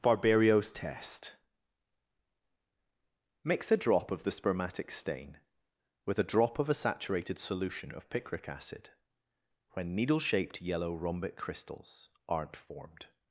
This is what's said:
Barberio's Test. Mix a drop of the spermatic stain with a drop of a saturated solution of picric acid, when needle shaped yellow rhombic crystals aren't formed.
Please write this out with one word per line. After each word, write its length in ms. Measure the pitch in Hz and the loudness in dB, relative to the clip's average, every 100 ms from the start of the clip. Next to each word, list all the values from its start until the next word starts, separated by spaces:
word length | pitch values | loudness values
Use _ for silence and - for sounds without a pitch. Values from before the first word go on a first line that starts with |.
Barberio's 680 | 123 110 110 110 110 107 104 | 4 6 6 8 8 8 4
Test. 640 | - 73 67 - - - - _ _ _ _ _ _ _ _ _ _ _ _ _ _ _ _ _ _ _ _ | -4 -8 -6 -6 -6 -8 -14 _ _ _ _ _ _ _ _ _ _ _ _ _ _ _ _ _ _ _ _
Mix 280 | 147 170 - | -2 0 2
a 60 | 220 | 2
drop 320 | 120 92 - | 6 4 2
of 140 | 90 | -2
the 80 | 101 | -2
spermatic 580 | - 104 92 90 - - | 0 0 0 -2 -6 -6
stain 480 | - - 67 69 76 _ _ _ _ _ _ - | -6 -4 -6 -10 -18 _ _ _ _ _ _ -2
with 100 | 101 | 0
a 60 | |
drop 340 | 98 107 117 - | 2 4 4 2
of 120 | 147 | 0
a 40 | |
saturated 640 | 147 - - - 92 - 92 | 2 0 -2 -2 -2 -2 -4
solution 560 | - 92 92 - 71 | -2 -2 -2 -4 -10
of 160 | - - | -14 -6
picric 400 | - - - - | -8 -6 -8 -8
acid, 400 | 69 - - - _ _ _ _ _ _ _ _ | -10 -10 -12 -16 _ _ _ _ _ _ _ _
when 200 | - 87 | -8 -4
needle 240 | 92 127 156 | -2 0 0
shaped 420 | - 101 87 - | 2 0 0 -6
yellow 360 | 90 85 85 | -4 -2 -2
rhombic 400 | 82 85 87 92 | -2 -4 -2 -6
crystals 760 | - - - - - - - - _ - | -6 -6 -6 -8 -12 -12 -14 -14 _ -4
aren't 280 | 82 76 | -2 -2
formed. 500 | - - 73 80 80 - _ _ | -12 -16 -16 -16 -18 -20 _ _